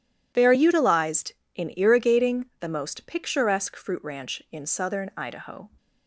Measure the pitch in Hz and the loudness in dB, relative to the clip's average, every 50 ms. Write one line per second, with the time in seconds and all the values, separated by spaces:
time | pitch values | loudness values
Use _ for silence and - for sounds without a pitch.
0 | _ _ _ _ _ _ _ 247 247 247 254 262 302 339 339 330 269 196 170 165 | _ _ _ _ _ _ _ 4 6 6 6 6 6 4 4 4 4 4 4 4
1 | 160 160 156 - - - _ _ _ _ _ - 175 - - - 190 214 233 247 | 2 -2 -4 -6 -6 -8 _ _ _ _ _ -8 -8 -8 -4 0 4 4 4 4
2 | 233 240 233 240 247 247 247 247 247 _ _ _ - 165 160 151 135 - - - | 4 4 4 4 2 2 -2 -4 -6 _ _ _ -8 -6 -4 -4 -6 -8 -10 -14
3 | _ - - 339 339 - - 285 240 208 196 202 - - - - - - 180 - | _ -10 -10 -8 -8 -4 -2 0 2 2 0 0 -2 -8 -12 -12 -8 -8 -8 -6
4 | - 151 143 139 131 127 - - _ _ - 156 147 151 - - 185 185 196 196 | -6 -10 -10 -10 -10 -10 -12 -12 _ _ -14 -12 -8 -8 -6 -4 -4 -4 -4 -6
5 | 196 190 _ - 120 123 - - - - - - - - _ _ _ _ _ _ | -6 -8 _ -10 -10 -10 -10 -12 -14 -16 -16 -16 -18 -20 _ _ _ _ _ _
6 | _ | _